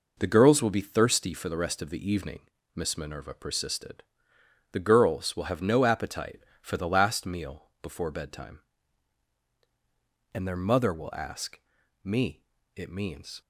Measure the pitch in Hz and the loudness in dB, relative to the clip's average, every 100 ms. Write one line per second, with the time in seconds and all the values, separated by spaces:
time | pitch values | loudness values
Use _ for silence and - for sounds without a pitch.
0 | _ _ 95 107 135 147 113 98 - - | _ _ 4 8 8 8 2 -2 -2 2
1 | 117 - - 78 87 82 85 - 78 87 | 4 2 -2 -8 -6 -4 -4 -4 -8 -6
2 | 98 101 - - _ _ _ - 82 - | -2 -2 -4 -12 _ _ _ -6 -6 -6
3 | 76 73 69 - 73 - - - - - | -8 -10 -12 -12 -8 -6 -6 -8 -10 -18
4 | _ _ _ _ _ _ _ 98 85 113 | _ _ _ _ _ _ _ -6 6 8
5 | 101 73 - - 82 85 92 120 120 113 | 8 2 -6 -6 -6 -2 2 4 4 2
6 | - - - - _ _ - 87 87 95 | -2 -6 -10 -14 _ _ -6 -4 2 4
7 | 101 - 95 90 73 78 _ _ 85 - | 4 2 -6 -8 -8 -12 _ _ -14 -6
8 | 82 76 71 - 57 - _ _ _ _ | -6 -6 -10 -12 -14 -16 _ _ _ _
9 | _ _ _ _ _ _ _ _ _ _ | _ _ _ _ _ _ _ _ _ _
10 | _ _ _ - 92 90 95 127 117 82 | _ _ _ -6 -4 -4 2 2 2 -2
11 | 73 - 73 - - - _ _ _ _ | -8 -8 -10 -8 -12 -14 _ _ _ _
12 | 98 113 104 76 _ _ _ - 90 92 | -4 -2 -2 -6 _ _ _ -14 -12 -8
13 | 101 69 - - | -8 -8 -16 -18